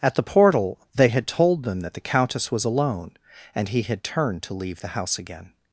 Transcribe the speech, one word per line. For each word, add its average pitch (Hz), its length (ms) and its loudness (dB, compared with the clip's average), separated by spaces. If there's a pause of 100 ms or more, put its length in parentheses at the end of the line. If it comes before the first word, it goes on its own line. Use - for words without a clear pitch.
At 135 140 0
the - 80 2
portal 147 580 4 (140)
they 131 160 6
had 120 180 -2
told 170 360 2
them 95 180 -4
that 87 120 -8
the 90 60 -10
countess - 500 -2
was 113 140 -2
alone, 120 520 -2 (380)
and 104 140 -2
he 117 140 0
had 107 200 -4
turned 117 420 -4
to - 100 -10
leave 92 260 -8
the 90 100 -10
house 92 300 -6
again. 90 340 -16 (200)